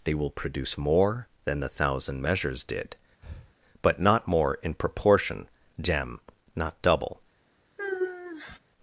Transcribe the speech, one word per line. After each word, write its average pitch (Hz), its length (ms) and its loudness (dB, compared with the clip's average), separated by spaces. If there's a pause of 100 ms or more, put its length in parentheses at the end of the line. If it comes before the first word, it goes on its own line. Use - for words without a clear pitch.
They 78 100 0
will 73 160 -2
produce 69 480 -6
more 95 500 2 (180)
than 73 140 -2
the 67 100 -4
thousand 67 520 -2
measures 69 420 -2
did, - 320 -8 (880)
but 82 180 4
not 104 260 4
more 78 360 2
in 82 120 -2
proportion; - 720 2 (340)
gem 67 400 -2 (340)
not 80 280 -4
double. - 380 2 (1600)